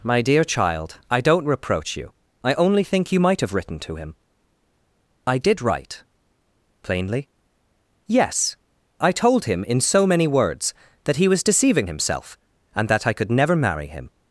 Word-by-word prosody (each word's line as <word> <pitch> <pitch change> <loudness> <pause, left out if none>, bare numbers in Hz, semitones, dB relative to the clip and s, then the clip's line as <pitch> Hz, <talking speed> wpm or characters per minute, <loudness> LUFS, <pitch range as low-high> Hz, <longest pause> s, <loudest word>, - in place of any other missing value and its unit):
"My 120 +1 +2
dear 140 +6 +4
child, 80 - -2
I 125 0 +2
don't 155 +3 +3
reproach 145 -3 -2
you. - - -12 0.3
I 130 +3 +1
only 195 +5 +3
think 185 0 -2
you 190 - +3
might 185 +1 +3
have - - -3
written 85 -4 -5
to 80 -1 -10
him." 80 0 -13 1.1
"I 125 0 +2
did 205 +12 +1
write." - - -4 0.8
"Plainly?" 100 +10 -4 0.8
"Yes. - - +1 0.4
I 170 +3 +3
told 235 +4 +2
him 95 +2 -2
in 120 +2 0
so 195 +10 +4
many 170 -3 +3
words 140 -4 0 0.3
that 145 0 -1
he 190 +1 +4
was 190 -3 +2
deceiving 220 - +4
himself, 75 -5 -4 0.4
and 105 +2 -2
that 110 +2 +1
I 110 - +3
could 115 - -5
never 140 +8 +3
marry 95 - -1
him." 70 -3 -15
135 Hz, 170 wpm, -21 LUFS, -, 1.1 s, dear